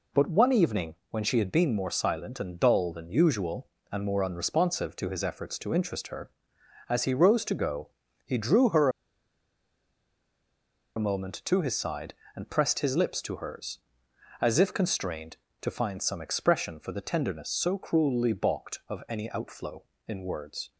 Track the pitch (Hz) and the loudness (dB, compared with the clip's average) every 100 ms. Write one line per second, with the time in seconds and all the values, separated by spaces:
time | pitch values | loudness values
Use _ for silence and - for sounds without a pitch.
0 | _ - 139 160 262 247 156 107 82 - | _ 2 4 4 6 6 4 2 -4 -10
1 | _ 110 107 120 98 156 170 107 92 - | _ -4 0 2 2 2 2 0 -2 -2
2 | 98 82 87 135 95 87 107 107 87 85 | -2 -2 -6 -6 -6 2 4 4 2 -4
3 | 82 107 170 104 87 92 - _ _ 101 | -2 4 4 4 -2 -4 -10 _ _ -4
4 | 101 98 95 87 - 156 180 - 85 - | -2 0 0 -2 -2 0 0 0 -6 -4
5 | 90 90 92 - 85 - 104 156 185 - | -4 -2 -4 -4 -10 -8 -2 -2 -2 -6
6 | - - - _ _ _ _ - - 123 | -8 -10 -12 _ _ _ _ -20 -4 -2
7 | - 131 185 233 - 156 85 73 73 _ | 0 4 6 6 0 -2 0 -2 -8 _
8 | _ _ _ 120 110 208 254 156 143 - | _ _ _ -2 4 4 6 4 2 0
9 | _ _ _ _ _ _ _ _ _ _ | _ _ _ _ _ _ _ _ _ _
10 | _ _ _ _ _ _ _ _ _ 113 | _ _ _ _ _ _ _ _ _ -2
11 | 107 98 95 - - 190 151 - 90 76 | 0 0 -4 -8 0 0 0 -4 -4 -6
12 | 73 - - - - - 143 - 139 139 | -10 -14 -16 -12 -2 0 0 0 0 0
13 | 185 - - 92 76 73 - - _ _ | 0 -2 -8 -6 -8 -10 -12 -14 _ _
14 | _ _ - - 120 117 196 - 185 - | _ _ -20 -2 0 4 2 2 -2 0
15 | 92 80 80 - _ _ - - 113 95 | -4 -6 -10 -16 _ _ -6 -2 -4 -2
16 | - 90 82 - - 165 - 80 - 90 | -4 -4 -6 0 2 2 -2 -8 -8 -8
17 | - 165 113 78 73 - 175 190 - 160 | -4 -2 -2 -4 -8 -4 -2 -2 0 2
18 | 151 123 120 101 98 76 - - _ 98 | 4 2 2 2 0 0 -6 -14 _ -10
19 | - 110 110 107 - - 80 78 _ _ | -6 -6 -4 -6 -8 -8 -8 -8 _ _
20 | - 98 92 78 73 - - | -8 -6 -4 -4 -6 -12 -12